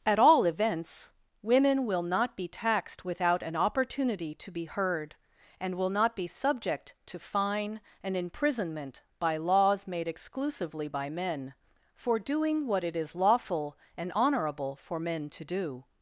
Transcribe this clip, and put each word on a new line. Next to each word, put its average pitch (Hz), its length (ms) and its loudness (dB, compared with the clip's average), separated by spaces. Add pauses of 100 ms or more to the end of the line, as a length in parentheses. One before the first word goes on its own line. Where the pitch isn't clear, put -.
At 208 140 4
all 269 260 8
events 170 680 -2 (320)
women 269 420 4
will 185 180 0
not 190 320 0
be 180 120 -6
taxed - 580 -2
without 175 380 2
an 160 120 -6
opportunity 208 800 0
to - 160 -14
be 170 140 -6
heard, 165 500 -4 (440)
and 185 160 -4
will 185 140 0
not 208 260 2
be 180 120 -4
subject 226 680 -2 (100)
to - 140 -12
fine 208 600 -2 (200)
and 190 160 -2
imprisonment 175 840 -4 (160)
by 160 180 0
laws 196 500 4
made 170 200 -4
exclusively 165 800 -4
by 143 220 -4
men 151 440 -4 (400)
for 233 240 0
doing 311 480 0
what 196 180 0
it 170 120 -4
is 160 200 -4
lawful 180 600 2 (200)
and 170 160 -6
honorable 156 640 0
for 165 240 -8
men 165 300 -4
to - 140 -14
do. 147 400 -6 (180)